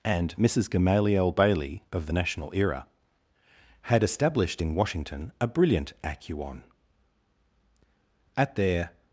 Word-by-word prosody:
and 85 0 -1
Missus 115 -1 +3
Gamaliel 95 0 +3
Bailey 90 -9 +2
of 90 -4 -4
the 80 - -4
National 90 0 -2
Era" 95 -10 -1 1.0
had 115 -2 +3
established 105 - +1
in 80 -1 -2
Washington 80 -7 -3
a 120 - +2
brilliant 115 - +2
acUon. 70 -3 -9 1.7
At 135 0 +1
their 90 -4 0
90 Hz, 110 wpm, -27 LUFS, 80-105 Hz, 1.7 s, Missus